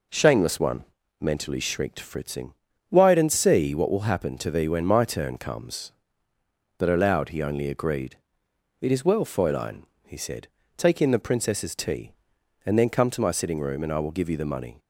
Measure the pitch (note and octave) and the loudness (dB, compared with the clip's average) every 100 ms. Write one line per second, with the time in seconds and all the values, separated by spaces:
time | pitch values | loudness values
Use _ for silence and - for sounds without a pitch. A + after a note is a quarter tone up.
0 | _ - D#3+ B2+ E2 - D2 B1 - _ | _ 4 6 6 2 0 -2 -2 -12 _
1 | _ _ D#2+ D2+ - C2 - - D2+ - | _ _ -2 -2 -4 -6 -6 -6 -8 -8
2 | - - - - B1+ _ _ _ _ F3 | -12 -12 -10 -10 -12 _ _ _ _ 6
3 | F#3+ E3+ D#3 - G3+ A#2+ D2 D2 E2+ G2 | 8 6 4 2 4 4 2 0 0 0
4 | G#2+ F2+ D2 C2 F#2 D#2+ D#2+ E2 F2 A2 | 0 -2 -4 -6 -4 -2 0 -2 2 2
5 | A#2 - C#2 B1+ - A1+ A#1+ - - _ | 2 -2 -6 -6 -10 -10 -10 -14 -14 _
6 | _ _ _ _ _ _ _ _ F2 F2 | _ _ _ _ _ _ _ _ 0 2
7 | G2+ E2+ C#2 D#2 D2 D2 C#2+ C#2 E2 C#2+ | 2 2 -2 -4 -4 -4 -4 -4 -4 -4
8 | C2 - _ _ _ _ _ _ B2+ C3 | -6 -14 _ _ _ _ _ _ -2 0
9 | D#3 G#3+ E3+ - E2+ C#2 A1+ G#1 - _ | 2 0 -2 0 0 0 -6 -12 -20 _
10 | _ C#2+ - B1 - _ _ - F3 E3+ | _ -14 -10 -10 -12 _ _ 0 2 4
11 | C#3+ A#2+ - A#2+ - G#2 F2 - - B1+ | 2 2 0 -2 0 -4 -6 -6 -6 -6
12 | A1 _ _ _ _ _ - G#2+ A#2 - | -8 _ _ _ _ _ 0 2 2 2
13 | B2 B2 G#2 - E2+ D#2 C#2+ C#2 D#2 D#2 | 0 0 -2 -2 -4 -2 -2 -4 -2 -2
14 | D2+ E2+ E2+ D#2 D2+ C2+ A#1+ A#1+ | -2 -4 -2 -2 -4 -6 -8 -16